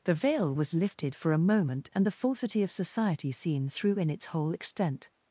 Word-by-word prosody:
The 180 - +3
veil 170 - +1
was 150 0 0
lifted 165 -5 -1
for 160 +1 +1
a - - +3
moment 165 -7 +2
and 195 +1 +3
the 210 - +2
falsity 245 -1 -1
of 190 - -1
society 180 - -1
seen 135 -1 -2
through 200 +7 0
in 175 -5 +1
its 145 - -5
whole 160 -2 -2
extent. 165 -6 -3
170 Hz, 205 wpm, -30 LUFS, 150-205 Hz, -, The